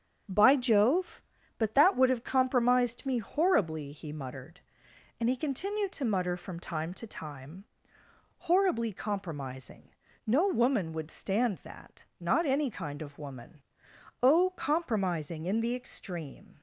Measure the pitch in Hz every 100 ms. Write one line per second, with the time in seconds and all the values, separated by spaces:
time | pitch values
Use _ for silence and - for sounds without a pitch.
0 | _ _ - 190 226 277 247 208 220 349
1 | 359 - _ _ _ _ 220 - 349 254
2 | 262 240 - 262 254 262 233 247 247 -
3 | 269 247 202 - 359 330 165 160 143 147
4 | 151 151 131 127 135 - _ _ _ -
5 | _ _ 233 254 294 262 392 427 392 -
6 | 247 196 175 180 - 170 - 160 165 185
7 | 220 - 156 139 135 175 - _ _ _
8 | _ _ _ _ - 359 392 233 233 190
9 | 220 196 - 147 135 131 - - - _
10 | _ _ - 254 392 240 247 254 165 160
11 | 160 - - 196 240 175 - - - -
12 | - _ 170 247 330 277 285 - 160 143
13 | 151 - 143 131 - - _ _ _ -
14 | - _ 254 330 370 - - 320 - 214
15 | 190 170 147 160 165 226 233 247 - -
16 | - 175 147 120 - -